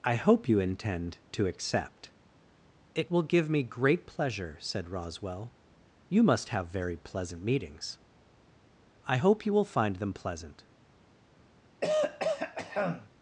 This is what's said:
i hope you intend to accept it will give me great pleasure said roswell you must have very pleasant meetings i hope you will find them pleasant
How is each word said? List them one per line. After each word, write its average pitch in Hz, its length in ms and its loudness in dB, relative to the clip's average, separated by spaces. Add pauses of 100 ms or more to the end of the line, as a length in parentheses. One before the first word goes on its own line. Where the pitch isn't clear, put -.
i 120 120 2
hope 214 340 4
you 107 100 6
intend 92 600 -2 (140)
to 107 120 0
accept - 640 -4 (840)
it 160 160 -2
will 175 100 2
give 160 300 2
me 151 100 4
great 131 460 2
pleasure 98 520 -4
said 87 300 -6
roswell 92 640 -8 (560)
you 208 140 4
must 143 260 4
have 92 200 -2
very 87 280 -2
pleasant 87 460 -8
meetings 104 560 -4 (1040)
i 131 120 0
hope 190 300 4
you 208 80 0
will 208 120 4
find 107 320 0
them 101 160 -4
pleasant 82 500 -10 (2500)